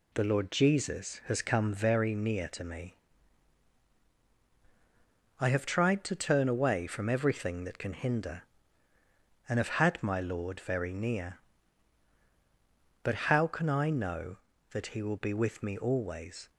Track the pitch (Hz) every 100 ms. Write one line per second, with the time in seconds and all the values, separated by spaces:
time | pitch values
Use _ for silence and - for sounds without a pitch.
0 | _ - 104 104 98 - 139 147 - 82
1 | - - - 110 - 113 107 101 110 113
2 | 110 107 107 107 82 - 87 82 90 _
3 | _ _ _ _ _ _ _ _ _ _
4 | _ _ _ _ _ _ - _ _ _
5 | _ _ _ - 131 135 - - 175 196
6 | - 185 - 143 131 120 139 95 87 -
7 | 107 127 143 - 92 87 90 - 101 92
8 | 127 117 92 87 - _ _ _ _ _
9 | _ _ _ _ - 120 110 - 160 -
10 | 107 92 90 87 87 92 - 92 90 95
11 | 113 110 87 - _ _ _ _ _ _
12 | _ _ _ _ _ _ _ _ _ _
13 | - 110 - 151 160 - 165 139 151 147
14 | 95 82 85 95 _ _ _ 110 - 110
15 | 104 104 107 104 110 - 104 98 117 131
16 | 98 82 85 - -